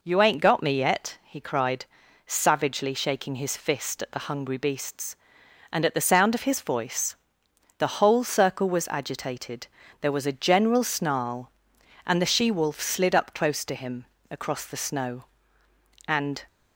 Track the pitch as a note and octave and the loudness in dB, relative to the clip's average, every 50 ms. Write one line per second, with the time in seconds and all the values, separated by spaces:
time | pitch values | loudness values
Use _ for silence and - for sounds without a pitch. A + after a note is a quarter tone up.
0 | _ E3+ F3 F#3+ G#3 A3 F#3 C#3+ - F#3 A#3+ - - D3 C#3 C3+ C3 D3+ F#3+ - | _ 2 4 4 6 4 4 4 4 4 4 4 2 0 0 2 2 0 0 -2
1 | - - - _ _ _ - D3 - - - C#3 B2+ B2+ B2+ B2+ - _ _ _ | -4 -12 -16 _ _ _ -16 -14 -10 -4 0 0 0 0 -2 -4 -8 _ _ _
2 | _ _ _ _ _ - - - - F3 D3+ D3 D3+ C#3 - - C#3 C3+ C3+ - | _ _ _ _ _ -8 -6 2 4 4 4 4 2 -2 -2 -2 -6 -4 -4 -4
3 | - D3+ C#3 C3+ - C#3 C3+ B2 C#3+ C3 - - - - D3 A#2+ - - - - | -2 -2 -4 -4 -6 -8 -8 -6 -6 -6 -6 -4 -2 -2 -2 -2 -4 -8 -6 -8
4 | - _ - - - - D3 C#3+ C#3 C3 C3 C3 D3 D3 C#3 B2+ - - - - | -10 _ -8 -10 -6 -6 -6 -6 -4 -6 -6 -2 -2 -2 -2 -4 -8 -12 -10 -10
5 | - - - _ _ _ _ - - - - - - - - E3 D#3 D#3+ - D#3+ | -12 -12 -12 _ _ _ _ -20 -20 -20 -20 -20 -16 -6 -4 0 0 0 0 0
6 | - - F#3+ F3+ G3 A3 A3+ A#3 - C4+ C4+ - - - C3+ A#2 A2+ C3 - - | 2 4 6 6 6 4 2 0 -2 -2 -2 -2 -2 -4 -4 -4 -4 -6 -6 -6
7 | - - - _ _ _ _ _ _ _ _ _ _ _ _ _ D3+ C#3 - - | -6 -6 -8 _ _ _ _ _ _ _ _ _ _ _ _ _ -4 -2 2 4
8 | G#3 G#3 A3+ B3 B3 - - - F#3+ F#3 - - G3 F#3 F3+ F3 - - - D3 | 6 6 6 4 2 0 2 4 4 4 4 0 -2 0 0 -2 -2 -2 -6 -6
9 | C3+ - C3+ - - C3+ B2+ B2 - - A#2+ A#2+ - _ _ _ - - - _ | -6 -6 -8 -6 -6 -8 -8 -8 -10 -12 -12 -12 -14 _ _ _ -20 -20 -14 _
10 | - D3 C#3 C#3+ B2+ C#3+ C3+ - - - F3 G3 A3 A3+ A#3 B3 A#3 - - - | -2 0 0 0 -2 -2 -4 0 4 4 6 6 6 4 4 2 2 0 -2 -2
11 | F3+ D#3 C#3 C3 A#2+ A#2+ A#2+ B2 B2+ _ _ _ _ _ _ _ _ _ - - | 0 0 0 0 -2 -4 -6 -8 -10 _ _ _ _ _ _ _ _ _ -20 -12
12 | _ - F3 F3 F3+ - - - A#3+ A#3 G#3+ E3+ D#3 D3+ D3 - - - - - | _ 0 0 2 2 2 2 2 2 2 2 2 0 -2 -2 -4 -6 -6 0 2
13 | F#3 F3+ F3+ F3+ - - _ - E3+ D3+ D3 - - - C#3+ - C3 B2 B2 B2 | 2 4 4 2 2 0 _ -2 -2 0 0 -2 -6 -8 -8 -8 -6 -8 -8 -10
14 | B2 _ _ _ _ _ - - - - C#3+ - - - - - - - D#3 C#3 | -12 _ _ _ _ _ -14 -8 -6 -6 -6 -6 -6 -10 -10 -8 -6 -6 -4 -4
15 | C3 B2+ B2 B2+ - _ _ _ _ _ _ _ _ _ _ _ _ _ _ _ | -4 -4 -6 -10 -14 _ _ _ _ _ _ _ _ _ _ _ _ _ _ _
16 | - - D#3 D3 C#3+ C#3+ C#3 - - _ _ _ _ _ _ | -4 -2 -2 -2 -2 -4 -6 -8 -10 _ _ _ _ _ _